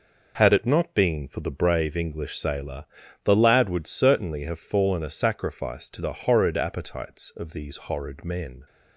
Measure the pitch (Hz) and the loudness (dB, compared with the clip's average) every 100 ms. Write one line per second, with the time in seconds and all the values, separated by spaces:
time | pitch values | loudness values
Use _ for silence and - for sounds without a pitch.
0 | _ _ _ - 107 98 117 151 170 - | _ _ _ 4 6 6 4 2 2 2
1 | 92 78 67 - 76 69 87 85 80 80 | 2 0 -6 -6 -8 2 2 4 0 -2
2 | 82 76 73 - 82 71 69 67 - - | -4 -6 -8 -4 -4 -4 -6 -12 -14 -20
3 | - _ - 101 113 123 104 90 78 - | -20 _ 2 6 6 4 2 -2 -4 2
4 | 127 139 85 76 73 82 - 101 98 90 | 4 4 -2 -6 -6 -8 -2 0 0 0
5 | 76 - 113 107 85 - 64 62 - - | -4 -2 -2 -2 -6 -6 -8 -8 -12 -6
6 | 80 - - 117 92 80 78 90 - 65 | -6 -4 2 4 4 0 -2 -4 -8 -10
7 | - - - - 80 78 73 - - 76 | -12 -12 -14 -10 -10 -8 -8 -12 -6 -4
8 | 71 69 85 87 73 64 69 _ _ | -4 -8 -6 -6 -6 -12 -20 _ _